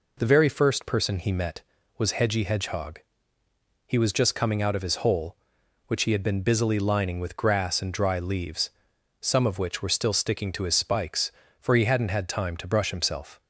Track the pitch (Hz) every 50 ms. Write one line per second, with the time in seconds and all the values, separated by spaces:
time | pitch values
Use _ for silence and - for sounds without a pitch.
0 | _ _ _ - 117 113 135 151 160 139 - - 147 139 127 - - - - 110
1 | - - 101 90 - 101 95 90 90 82 - - _ _ _ _ _ _ _ -
2 | 113 98 - - 123 113 107 113 101 87 107 101 - - - 85 76 76 80 -
3 | _ _ _ _ _ _ _ _ _ _ _ _ _ _ _ _ _ _ - 120
4 | 113 107 - - 127 - - - 120 110 107 104 104 104 98 98 92 87 - -
5 | - 120 98 85 78 85 - _ _ _ _ _ _ _ _ _ _ _ 117 -
6 | - 113 107 98 92 107 101 98 95 113 117 107 117 110 110 104 98 101 104 104
7 | 98 92 87 90 87 85 - - - 110 104 98 92 90 - - 98 92 90 -
8 | 101 95 92 90 87 90 98 92 87 82 82 - - - _ _ _ _ _ _
9 | _ _ _ _ - - - 131 127 110 92 98 92 87 - - - 92 - -
10 | - 113 101 - - - 107 - 104 98 87 - 98 87 - - - - 101 107
11 | 90 - - - - - _ - _ _ _ _ _ - 127 120 107 110 131 123
12 | 120 95 95 104 92 90 - - 98 87 85 82 - 92 107 107 98 - - 90
13 | - - 80 69 69 - - _ _